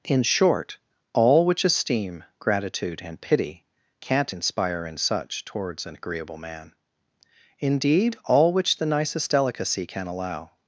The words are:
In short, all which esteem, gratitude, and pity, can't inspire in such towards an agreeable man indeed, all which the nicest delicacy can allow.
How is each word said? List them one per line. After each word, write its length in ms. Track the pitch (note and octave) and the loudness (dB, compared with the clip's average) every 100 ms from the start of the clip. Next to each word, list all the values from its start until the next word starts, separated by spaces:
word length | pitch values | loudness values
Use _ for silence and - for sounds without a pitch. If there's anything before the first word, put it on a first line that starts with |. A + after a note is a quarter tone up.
In 200 | - C3+ | 2 2
short, 540 | A#2+ - F#3+ G2 - - _ _ _ | 4 4 4 4 -2 -14 _ _ _
all 320 | - A2+ D3+ | 4 6 6
which 180 | F3 F3+ | 6 2
esteem, 600 | F3+ - - A#2+ F#2+ E2+ - _ | 0 0 0 -2 -2 -8 -14 _
gratitude, 600 | - G2+ G2 - F#2 E2 | 0 0 -2 -4 -6 -6
and 180 | F2 E2 | -10 -12
pity, 440 | - C#3+ D2+ E2+ _ _ _ _ | 0 2 2 -8 _ _ _ _
can't 340 | - C3+ C#3 | -2 -2 -2
inspire 540 | F2 - - F#2 F2 E2 | -4 -4 -2 -2 -4 -6
in 120 | D#2 | -6
such 460 | - G#2 A#1+ - | -2 -2 -4 -10
towards 420 | - A2 F#2 E2 F2 | -8 -6 -6 -8 -12
an 100 | D#2 | -10
agreeable 420 | F2+ E2 D#2+ D#2+ | -8 -6 -8 -10
man 360 | D#2+ D#2+ E2 _ _ _ _ _ _ _ _ _ | -10 -12 -16 _ _ _ _ _ _ _ _ _
indeed, 580 | C#3 C#3 C#3+ D#3+ A#3 A3+ | -2 0 4 4 2 -2
all 280 | - B2+ E3 | 2 4 4
which 240 | F#3 F#3 - | 2 -2 -2
the 100 | D#3 | 0
nicest 440 | D3+ D3+ D#3+ - | 0 -2 -4 0
delicacy 560 | C#3 C3+ - - - F2+ | 0 0 -2 -4 -4 -6
can 200 | F#2+ F2+ | -8 -6
allow. 440 | F2+ F#2 D#2+ E2 _ | -6 -6 -8 -10 _